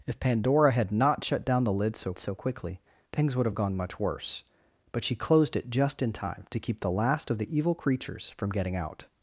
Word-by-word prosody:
If 120 -4 -5
Pandora 130 +4 +5
had 115 -6 +1
not 135 +8 +3
shut - - 0
down 125 -1 +3
the 110 - +2
lid 105 +3 0
so 95 - -2
so 100 - -3
quickly, 95 -5 -6 0.3
things 150 -3 +1
would 125 -1 +2
have 110 -3 -1
gone 100 -3 -1
much 90 -1 -6
worse. - - -3 0.5
But - - -3
she 125 - +1
closed 155 +6 +4
it 125 - -3
just 140 +3 +1
in 120 -4 0
time - - -7
to - - -4
keep - - -5
the - - 0
last 120 - +1
of 120 - +1
the 110 +8 -5
evil 165 +3 +2
creatures 130 -5 -2
from 100 - -3
getting 95 -2 -2
out. 80 -4 -6
120 Hz, 230 wpm, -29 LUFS, 100-135 Hz, 0.5 s, Pandora